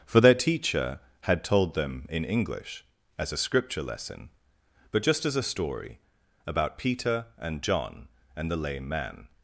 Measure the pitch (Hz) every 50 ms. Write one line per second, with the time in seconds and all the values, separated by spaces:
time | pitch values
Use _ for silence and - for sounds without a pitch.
0 | - - - 117 110 127 123 123 - 165 170 156 - - - 78 64 64 67 -
1 | - - _ _ - - 90 82 - - 104 101 95 82 - 80 73 69 67 65
2 | - - 80 82 80 - 104 120 101 - 53 - - - - - - _ _ _
3 | _ _ _ - 76 - 73 - - - - - - - - 80 71 62 55 -
4 | - - 50 50 53 - _ _ _ _ _ _ _ _ _ _ _ _ - 107
5 | 104 160 151 - - 151 131 139 120 - - - 85 73 65 53 50 55 57 -
6 | _ _ _ _ _ _ _ _ _ 85 80 82 78 73 - - - 127 123 123
7 | - 120 117 113 113 - - - - 82 80 73 - 98 95 82 62 - - -
8 | 58 - _ _ _ _ - - 80 82 85 82 76 71 69 67 67 69 80 78
9 | 65 50 - - - - _ _